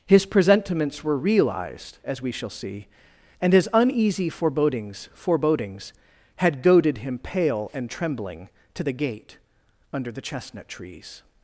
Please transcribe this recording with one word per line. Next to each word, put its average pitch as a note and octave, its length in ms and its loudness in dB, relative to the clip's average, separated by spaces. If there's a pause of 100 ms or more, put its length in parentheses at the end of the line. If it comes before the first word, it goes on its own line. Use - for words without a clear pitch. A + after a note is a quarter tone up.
His G3 200 6
presentiments F3+ 760 2
were D3+ 140 0
realized, B2 840 0
as B2+ 180 -8
we B2+ 100 -6
shall A2 180 -8
see, G2+ 380 -12 (520)
and F3+ 140 4
his F#3 200 6
uneasy A3+ 560 2
forebodings C3+ 840 -2
forebodings C3+ 800 -2 (440)
had D#3 240 0
goaded D#3 380 6
him B2 200 -8
pale C3 540 -2
and B2+ 160 -8
trembling G2+ 600 -6 (240)
to F3 100 -8
the C#3+ 100 -2
gate B2+ 460 -6 (540)
under B2 200 -6
the C3 100 -10
chestnut - 460 -12
trees. - 560 -16 (200)